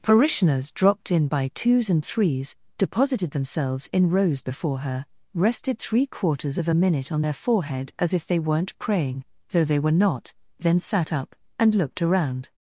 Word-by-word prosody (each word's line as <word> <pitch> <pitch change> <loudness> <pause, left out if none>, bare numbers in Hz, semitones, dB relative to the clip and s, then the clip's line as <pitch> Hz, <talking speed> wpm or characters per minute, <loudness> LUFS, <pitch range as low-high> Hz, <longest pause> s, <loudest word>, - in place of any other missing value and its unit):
Parishioners 195 - +4
dropped 200 0 +2
in 160 -4 +3
by 135 -2 -2
twos 240 -2 +2
and 160 -4 +2
threes, 145 - -1 0.2
deposited 225 - 0
themselves 135 -1 -1
in 185 -2 +4
rows 175 -7 +1
before 135 +2 -4
her, 130 -1 -5 0.3
rested 225 - +1
three 235 +5 0
quarters 150 - -2
of 170 -2 -2
a 165 - +2
minute 165 -5 +1
on 155 -1 0
their 155 0 0
forehead 145 - -2
as 175 0 +1
if 175 -3 -1
they 175 -2 +1
weren't 155 +3 -2
praying, 135 - -2 0.3
though 170 -2 +3
they 150 -1 +1
were 155 +2 +1
not; 190 +4 +1 0.2
then 170 +1 +2
sat 175 -4 +1
up, 135 -3 -4 0.2
and 220 -1 +4
looked 170 -3 -1
around. 155 -8 0
165 Hz, 175 wpm, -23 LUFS, 140-195 Hz, 0.3 s, Parishioners